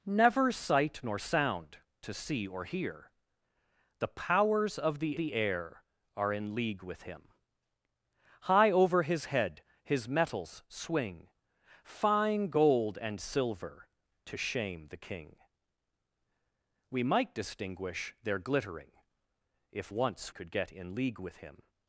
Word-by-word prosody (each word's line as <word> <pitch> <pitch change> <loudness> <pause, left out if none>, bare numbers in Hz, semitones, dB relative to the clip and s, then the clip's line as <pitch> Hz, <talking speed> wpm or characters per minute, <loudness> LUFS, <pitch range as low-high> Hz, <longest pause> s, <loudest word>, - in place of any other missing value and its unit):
Never 240 +6 +6
sight 145 -8 +1
nor 105 -4 -3
sound 135 - 0 0.2
to - - -9
see 120 -10 -4
or 95 -1 -7
hear; 180 0 -6 0.9
The - - -1
powers 215 0 +2
of 155 -2 0
the 155 0 -3
the 160 -4 -3
air 95 -7 -2 0.3
are 100 0 0
in 105 0 -4
league 110 -5 -3
with 90 -2 -11
him; - - -14 1.2
High 205 +3 +7
over 180 0 +6
his 170 -3 -1
head 90 - 0 0.2
his 135 -5 -1
metals 160 +4 -1
swing, 115 - -4 0.6
Fine 210 -1 +2
gold 130 - +4
and 105 -4 -6
silver 115 -1 -4 0.3
to - - -10
shame 85 -6 -3
the - - -13
king; - - -12 1.5
We 125 -1 -1
might 235 - +2
distinguish 95 -3 -6
their 100 -2 -1
glittering, 135 +8 -3 0.8
If - - -9
once - - -2
could - - -14
get - - -3
in 95 0 -12
league 125 -6 -2
with 90 -2 -12
him. - - -17
130 Hz, 130 wpm, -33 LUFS, -, 1.5 s, High